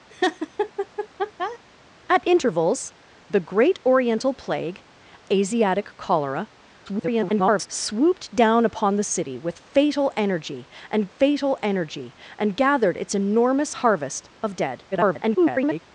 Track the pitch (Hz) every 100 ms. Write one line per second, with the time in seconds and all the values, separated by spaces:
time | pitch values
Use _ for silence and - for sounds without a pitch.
0 | - - 359 - 320 - 415 - 392 -
1 | 415 - 415 - 381 480 - - - -
2 | - 349 339 349 247 165 165 262 - -
3 | - - - 202 165 190 285 381 254 262
4 | 240 220 262 262 - 151 151 190 - -
5 | - - - 196 196 233 202 185 - -
6 | - 170 143 139 214 - - - - 202
7 | 247 226 185 214 190 202 - - - 214
8 | 320 370 - 202 220 226 233 - 202 202
9 | 202 - 143 123 170 - - 277 294 285
10 | 262 - 202 175 - 131 123 - - 214
11 | 196 - 277 294 277 262 208 196 156 147
12 | 120 - - - 214 180 269 285 196 -
13 | - 202 196 220 247 269 294 - 240 185
14 | 139 - - - 220 190 151 123 - 190
15 | 202 151 214 226 330 262 277 320 -